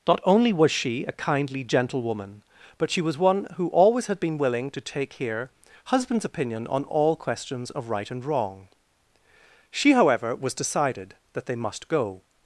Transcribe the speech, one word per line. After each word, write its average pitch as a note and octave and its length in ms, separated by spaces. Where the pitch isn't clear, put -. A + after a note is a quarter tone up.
Not E3+ 160
only A3 280
was D#3 200
she C3 360
a - 60
kindly, C#3 500
gentle B2 380
woman, G#2 400
but D#3+ 120
she - 120
was D#3 160
one F#3 300
who F3 120
always A3+ 380
had G3 120
been D#3+ 180
willing C3 340
to - 100
take - 320
here A#2 380
husband's B3 400
opinion A#2 420
on C#3 180
all D#3 300
questions B2 560
of A#2+ 180
right G#2 200
and B2 140
wrong. G#2 420
She, - 240
however, C3 420
was C3 180
decided C3 640
that - 120
they B2+ 100
must A#2 320
go. G#2 360